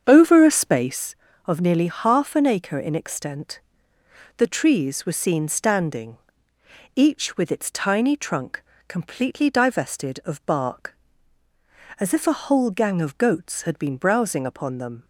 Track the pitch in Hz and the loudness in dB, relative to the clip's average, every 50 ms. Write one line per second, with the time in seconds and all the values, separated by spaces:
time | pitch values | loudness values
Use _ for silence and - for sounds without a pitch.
0 | _ - 262 311 330 - 349 330 311 311 - - - _ 165 123 120 135 - - | _ 10 10 10 10 8 8 8 8 6 4 2 0 _ 0 0 0 -4 -6 -8
1 | - - - _ _ _ _ _ _ - 165 151 180 175 175 165 170 170 - - | -12 -12 -14 _ _ _ _ _ _ -4 -4 0 2 2 2 2 0 -2 -4 -2
2 | - 226 240 277 285 - - 311 285 - 226 180 - - 156 139 - 165 151 165 | 2 2 2 2 0 0 0 0 2 2 0 -2 -4 -6 -8 -6 -4 -4 -6 -6
3 | - - - - - 147 143 143 151 - - - _ _ _ _ _ _ _ _ | -6 -8 -12 -10 -10 -10 -10 -10 -14 -14 -16 -20 _ _ _ _ _ _ _ _
4 | _ _ _ - - - _ - 240 - - - - 320 285 190 139 135 135 - | _ _ _ -20 -20 -20 _ -2 -2 -2 -2 0 2 2 2 2 0 -4 -6 -6
5 | - 180 160 - - 196 170 156 156 151 - - - 226 202 196 175 160 131 117 | -6 -6 -6 -2 -2 -2 0 0 -2 -4 -6 -2 0 0 0 0 -2 -4 -6 -8
6 | 113 113 113 _ _ _ _ _ _ _ _ _ _ _ - - - _ _ 269 | -12 -14 -18 _ _ _ _ _ _ _ _ _ _ _ -20 -20 -20 _ _ 2
7 | 269 311 - - - - - - 175 - - - - - - - - 202 196 214 | 2 2 2 -2 -10 -8 -4 -4 -4 -4 -4 -6 -6 -10 -8 -4 -2 0 0 2
8 | 233 277 294 285 - - 180 139 127 - - - _ _ _ _ _ _ - 180 | 2 0 0 -2 -4 -6 -6 -6 -6 -8 -14 -18 _ _ _ _ _ _ -10 -10
9 | 160 - - - 247 - - - 196 190 - 247 247 262 - - 135 - - - | -8 -10 -6 -4 -4 -4 -2 -2 -2 0 2 2 0 2 0 -2 -6 -6 -10 -10
10 | - 135 131 - _ 185 147 - _ - 160 143 131 123 - _ _ - _ _ | -10 -10 -10 -10 _ -10 -10 -8 _ -2 -2 0 -2 -4 -6 _ _ -20 _ _
11 | _ _ _ _ _ _ _ _ _ _ _ _ _ _ _ _ - - - - | _ _ _ _ _ _ _ _ _ _ _ _ _ _ _ _ -20 -20 -8 -6
12 | 202 180 - 311 - 339 294 - - - 277 269 247 233 185 - 226 208 190 175 | -4 -2 -2 0 0 -2 -2 -2 0 0 0 2 2 0 0 0 -2 0 0 -2
13 | 160 143 - _ 233 240 185 - - - - - - 170 151 _ 156 143 135 131 | -2 -4 -2 _ 0 0 0 -2 -6 -12 -12 -8 -6 -8 -6 _ -6 -6 -6 0
14 | - 185 208 240 233 180 - 151 131 127 - - 147 135 127 123 127 120 117 117 | 2 2 2 2 0 -2 -4 -4 -4 -6 -8 -6 -8 -8 -6 -8 -10 -10 -12 -14
15 | 123 | -16